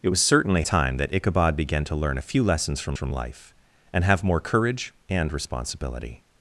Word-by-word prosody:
It - - +1
was 90 -1 +4
certainly 95 - +5
time 70 -6 +1
that - - -2
Ichabod 85 -4 +2
began 75 -1 -1
to 75 - -6
learn 75 -3 -2
a - - -6
few 135 - +1
lessons 80 - 0
from 70 - -5
from 70 -1 -5
life, 60 -2 -9 0.4
and 90 - +1
have 100 -1 +3
more 85 -4 +2
courage 120 +2 0 0.2
and 85 -5 -1
responsibility. 60 -3 -7
80 Hz, 195 wpm, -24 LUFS, 70-95 Hz, 0.4 s, certainly